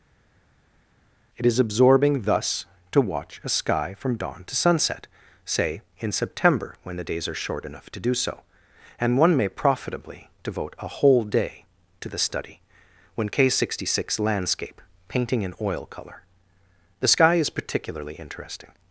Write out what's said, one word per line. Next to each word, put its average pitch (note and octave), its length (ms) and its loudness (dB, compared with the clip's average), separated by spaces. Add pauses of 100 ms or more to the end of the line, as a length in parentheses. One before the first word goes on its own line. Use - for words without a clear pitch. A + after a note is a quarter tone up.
(1400)
It A#2+ 100 0
is A#2 120 6
absorbing B2+ 640 6
thus G2 440 0 (260)
to C#3+ 80 6
watch E2 440 -4
a - 40 -6
sky E2 480 -2
from B2+ 200 -2
dawn E2 300 -8
to - 100 -8
sunset - 500 2 (380)
(say E2+ 360 -2 (180)
in G#2+ 140 -4
September - 720 0
when F2+ 140 -8
the F2+ 80 -6
days E2 220 -4
are E2 80 -6
short - 300 -6
enough D2+ 260 -12
to - 100 -10
do A#2 120 0
so), - 300 -4 (580)
and A#2+ 160 2
one E3 180 6
may A2+ 140 2
profitably - 800 -2 (140)
devote F2+ 360 -6
a A2 100 -8
whole C3 360 4
day G#2 400 -2 (380)
to - 80 -10
the E2 80 -6
study - 420 -6 (540)
when G#2+ 160 -2
K C3 180 2
sixty - 440 -2
six - 260 -4
LANDSCAPE G#2 640 -2 (260)
PAINTING B2 340 0
IN F#2 160 -4
OIL F#2 280 -2
COLOUR. - 360 -14 (800)
the - 80 2
sky E3+ 280 6
is D#3+ 120 2
particularly D#2 680 -6
interesting. - 540 -12 (200)